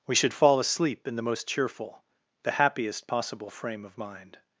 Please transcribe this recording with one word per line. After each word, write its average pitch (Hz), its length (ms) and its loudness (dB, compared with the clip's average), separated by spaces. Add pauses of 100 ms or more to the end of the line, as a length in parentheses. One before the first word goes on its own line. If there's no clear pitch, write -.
We 131 80 0
should - 180 2
fall 143 260 8
asleep 135 480 -2
in 123 80 -6
the 117 60 -4
most 117 260 -4
cheerful, - 560 -4 (400)
the 120 80 0
happiest 127 560 0
possible 117 420 -4
frame 107 360 -10
of 95 120 -18
mind. 98 400 -14 (220)